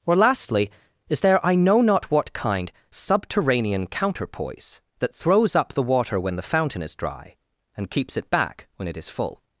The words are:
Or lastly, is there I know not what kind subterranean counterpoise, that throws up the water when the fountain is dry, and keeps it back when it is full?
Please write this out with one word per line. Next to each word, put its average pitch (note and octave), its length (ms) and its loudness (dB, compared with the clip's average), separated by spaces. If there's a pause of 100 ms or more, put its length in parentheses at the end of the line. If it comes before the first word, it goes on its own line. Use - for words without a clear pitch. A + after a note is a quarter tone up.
Or E3+ 100 2
lastly, F3+ 560 2 (380)
is D3 120 0
there F#3+ 240 4
I F3+ 100 4
know F#3 260 4
not G#3+ 280 2
what - 240 0
kind F#2+ 380 -4 (180)
subterranean B2 960 0
counterpoise, - 920 -6 (180)
that - 140 -4
throws G3 420 2
up D#3 180 0
the C#3 100 0
water A#2+ 360 0
when F2+ 160 -2
the F2+ 60 -6
fountain D#3 400 -2
is D#2 140 -6
dry, C#2+ 400 -10 (400)
and G2+ 140 -6
keeps - 280 -4
it G2+ 120 -6
back - 380 -2 (100)
when F#2+ 100 -6
it E2 100 -8
is D#2+ 120 -10
full? - 320 -6 (180)